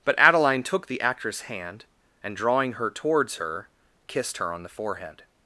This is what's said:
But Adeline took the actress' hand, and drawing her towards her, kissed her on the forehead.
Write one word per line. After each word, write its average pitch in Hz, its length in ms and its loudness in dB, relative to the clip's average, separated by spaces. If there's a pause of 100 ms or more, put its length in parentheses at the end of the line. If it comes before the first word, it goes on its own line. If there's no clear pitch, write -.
But 139 140 2
Adeline 147 460 6
took 185 240 -2
the 127 140 -6
actress' 120 400 -2
hand, 95 440 -12 (380)
and 101 120 -6
drawing 120 380 2
her 110 160 -4
towards 151 460 0
her, 82 340 -8 (380)
kissed - 300 -4
her 87 140 -4
on 85 120 -8
the 87 60 -14
forehead. 90 540 -8 (220)